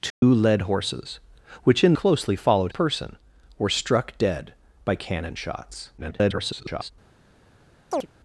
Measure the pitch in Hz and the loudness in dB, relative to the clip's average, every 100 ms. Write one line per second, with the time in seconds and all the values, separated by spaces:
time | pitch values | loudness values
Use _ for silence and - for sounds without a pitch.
0 | - _ 127 120 110 107 92 95 - 62 | -10 _ 4 6 4 2 0 -2 -4 -8
1 | - - - - _ - - 123 180 156 | -12 -18 -20 -20 _ 0 4 6 6 4
2 | 196 156 - 98 - 101 92 - 165 - | 2 2 0 0 2 2 0 -2 -4 -4
3 | - - _ _ _ - 104 - - 120 | -10 -14 _ _ _ -4 -2 -2 0 0
4 | - - 104 78 - _ _ _ - 92 | 0 -2 -2 -2 -10 _ _ _ -4 -4
5 | - 85 80 - - - - - - - | -4 -6 -6 -10 -10 -10 -14 -18 -18 -14
6 | 78 - 101 90 - - - - - _ | -12 -2 0 0 -6 -10 -10 -10 -12 _
7 | _ _ _ _ _ _ _ _ _ 330 | _ _ _ _ _ _ _ _ _ -8
8 | - _ | -8 _